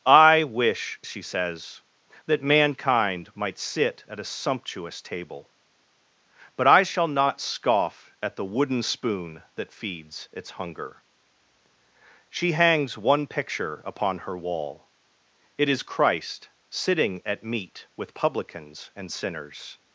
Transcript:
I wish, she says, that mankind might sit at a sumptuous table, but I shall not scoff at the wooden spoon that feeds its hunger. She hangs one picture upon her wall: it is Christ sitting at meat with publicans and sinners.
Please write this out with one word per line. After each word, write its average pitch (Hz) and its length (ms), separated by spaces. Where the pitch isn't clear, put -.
I 156 380
wish, 117 600
she - 180
says, 87 600
that 151 160
mankind 131 920
might 101 240
sit - 500
at 104 100
a 101 40
sumptuous - 760
table, 76 480
but 127 120
I 170 160
shall 175 240
not 139 320
scoff - 720
at 104 140
the 101 100
wooden 123 380
spoon 87 600
that 104 160
feeds 80 600
its - 200
hunger. 80 500
She 175 220
hangs 156 440
one 139 300
picture 92 600
upon 95 340
her 92 160
wall: 82 520
it 147 120
is 135 140
Christ - 680
sitting 127 540
at 104 180
meat 110 540
with - 200
publicans - 840
and 92 160
sinners. 78 680